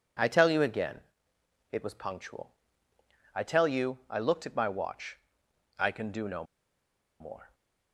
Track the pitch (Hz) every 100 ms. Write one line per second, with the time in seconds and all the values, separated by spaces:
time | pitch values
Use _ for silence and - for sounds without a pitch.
0 | _ - 117 170 165 156 143 101 80 -
1 | _ _ _ _ _ _ _ 110 104 -
2 | - 92 - - - _ _ _ _ _
3 | _ _ _ 98 104 165 165 131 131 131
4 | _ 110 117 170 - - 110 95 - -
5 | - - _ _ _ _ _ - 98 98
6 | 110 104 104 87 82 _ _ _ _ _
7 | _ _ 78 - - _ _ _ _